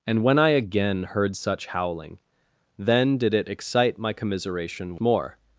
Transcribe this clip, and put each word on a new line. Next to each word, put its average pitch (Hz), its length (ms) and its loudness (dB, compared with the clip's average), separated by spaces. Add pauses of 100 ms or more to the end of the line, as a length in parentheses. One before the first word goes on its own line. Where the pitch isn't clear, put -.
And 113 160 0
when 135 160 6
I 156 100 6
again 101 540 0
heard 98 340 -2
such - 320 -4
howling, 85 520 -6 (580)
then 123 420 2
did 110 160 2
it 101 140 0
excite 123 500 -2
my 110 140 -4
commiseration 90 880 -6
more. 107 360 2 (220)